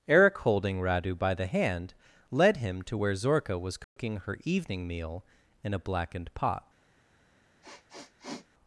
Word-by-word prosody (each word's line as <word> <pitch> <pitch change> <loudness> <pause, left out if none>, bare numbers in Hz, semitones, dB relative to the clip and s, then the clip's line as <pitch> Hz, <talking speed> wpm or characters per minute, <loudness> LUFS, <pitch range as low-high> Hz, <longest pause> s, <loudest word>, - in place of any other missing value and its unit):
Eric 195 +1 +9
holding 100 -2 +1
Radu 90 0 0
by 95 +1 +1
the 95 - -3
hand 90 -1 -1 0.4
led 175 +7 +6
him 95 -8 -5
to 110 - -6
where 105 -2 +1
Zorka 120 - +1
was 90 0 -6
cooking 110 +2 -8
her 100 +1 -7
evening 155 - -2
meal 85 0 -8 0.4
in 105 -1 -4
a - - -1
blackened 85 -1 -5
pot. - - -2
95 Hz, 140 wpm, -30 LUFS, 90-110 Hz, 0.4 s, Eric